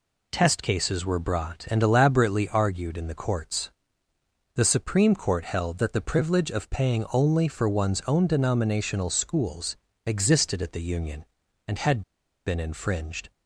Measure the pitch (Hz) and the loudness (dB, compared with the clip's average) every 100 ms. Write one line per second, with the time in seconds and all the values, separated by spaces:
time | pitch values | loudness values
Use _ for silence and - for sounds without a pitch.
0 | _ _ _ - 175 - - 92 - 92 | _ _ _ 2 2 2 -2 -2 -2 -4
1 | 92 87 85 87 82 - - 110 110 117 | -2 -2 -2 -4 -4 -12 -4 2 4 6
2 | 139 127 113 104 98 107 107 87 85 82 | 6 4 2 0 0 0 0 -2 -6 -6
3 | 82 82 - 95 - - - _ _ _ | -8 -6 -4 -4 -4 -8 -8 _ _ _
4 | _ _ _ _ _ - 113 120 - 185 | _ _ _ _ _ 0 2 0 0 4
5 | 214 202 - 87 - 95 85 90 113 110 | 4 4 0 -2 -2 -4 -4 -2 -2 -2
6 | - 160 160 180 165 107 - - 131 117 | 0 0 2 0 0 -6 -4 -2 0 0
7 | 107 123 147 160 160 - 113 101 98 95 | 0 2 2 2 0 0 0 2 0 0
8 | - 156 180 151 131 123 110 107 - 101 | 0 2 2 2 2 2 2 0 -2 -2
9 | 90 - - 165 101 80 - - _ _ | -2 -4 -2 -2 -2 -4 -10 -10 _ _
10 | - 104 101 151 - 87 87 - 85 85 | -6 -2 4 4 2 -2 -4 -4 -4 -2
11 | 78 73 - _ _ _ - 101 147 127 | -4 -8 -14 _ _ _ -8 -2 0 0
12 | - _ _ _ - 85 80 80 - 87 | -4 _ _ _ -6 -4 -4 -6 -4 -4
13 | 78 - - _ | -6 -12 -14 _